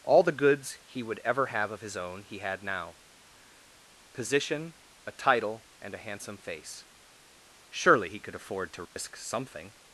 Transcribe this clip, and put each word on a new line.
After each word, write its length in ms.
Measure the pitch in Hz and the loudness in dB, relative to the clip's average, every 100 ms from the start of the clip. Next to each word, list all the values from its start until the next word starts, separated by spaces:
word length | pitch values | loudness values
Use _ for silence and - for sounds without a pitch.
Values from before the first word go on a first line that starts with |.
All 200 | - 156 | 8 8
the 80 | 175 | 8
goods 480 | 135 143 143 135 - | 4 4 4 0 -14
he 200 | - 131 | -10 -8
would 160 | 113 104 | -6 -2
ever 240 | 117 123 127 | 0 2 2
have 240 | 113 104 | 0 -2
of 100 | 104 | -4
his 140 | 107 | -8
own, 280 | 98 90 92 | -6 -6 -8
he 160 | 95 101 | -12 -6
had 240 | 98 95 | -4 -4
now; 340 | 98 92 85 - - - - - - - - - - - - | -4 -4 -6 -14 -20 -20 -20 -20 -20 -20 -20 -20 -20 -20 -16
position, 600 | - 113 139 - 151 165 - - - | -8 0 0 0 -4 -6 -14 -20 -14
a 60 | - | -14
title, 540 | - 139 123 107 113 - - | 0 4 4 2 -6 -12 -16
and 120 | 98 | -12
a 60 | 95 | -10
handsome 380 | 110 101 - 101 | -10 -10 -10 -12
face. 480 | - 80 - - - - - - - - - - - | -10 -12 -12 -16 -18 -20 -20 -20 -20 -20 -20 -20 -14
Surely 400 | - 185 143 87 | 2 6 6 4
he 120 | 101 | -8
could 140 | - | -12
afford 380 | 90 - 98 90 | -14 -8 -6 -6
to 100 | - | -8
risk 340 | 87 - - - | -12 -10 -12 -12
something! 580 | - 110 131 82 90 - - | -6 -6 -6 -12 -16 -20 -20